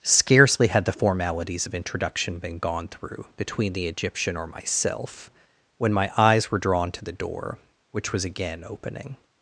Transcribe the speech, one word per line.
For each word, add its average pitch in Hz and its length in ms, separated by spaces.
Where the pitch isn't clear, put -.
Scarcely 131 640
had 101 180
the - 60
formalities 87 760
of 92 80
introduction 87 640
been 85 200
gone 85 300
through - 380
between - 360
the 90 160
Egyptian 87 480
or 82 100
myself, - 840
when 110 140
my 101 240
eyes 110 340
were 104 80
drawn 90 340
to - 120
the 87 80
door, 87 460
which - 220
was 92 120
again 87 400
opening. - 520